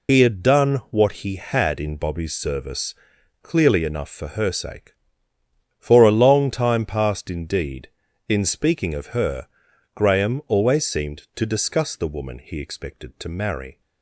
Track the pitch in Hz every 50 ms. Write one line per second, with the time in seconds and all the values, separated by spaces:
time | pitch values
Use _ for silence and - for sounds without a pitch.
0 | _ - 135 131 127 120 104 90 90 123 139 147 143 139 139 127 - _ - 107
1 | 104 101 - - - 101 95 92 - - - 135 101 80 73 - 76 76 76 76
2 | - 78 76 82 82 78 - - - 78 71 69 67 67 65 - - - - _
3 | _ _ _ _ _ _ _ _ _ - - 165 156 139 104 87 80 76 76 76
4 | 71 - - - 82 73 - 110 107 95 87 - - 65 - - _ _ _ _
5 | _ _ _ _ _ _ _ _ _ _ _ _ _ _ _ _ _ - 120 123
6 | 117 107 107 110 120 131 139 143 143 135 - - 123 120 117 113 110 - - 110
7 | 107 107 101 - - - 90 85 82 82 98 95 80 71 67 64 - _ _ _
8 | _ _ _ _ _ - 107 101 101 - - _ - 160 170 - - 85 76 71
9 | 71 - - 120 110 76 67 65 - _ _ _ _ _ _ _ _ _ _ -
10 | 104 101 95 95 101 107 123 143 - _ 113 101 104 120 139 156 - - - 80
11 | 76 73 73 - - _ _ - 110 110 110 107 - - - 160 151 - - _
12 | 90 78 73 73 67 65 64 67 - - 87 76 71 - - - - 67 _ _
13 | - - _ _ - 85 85 92 104 104 82 65 65 65 - _ _ _ _ _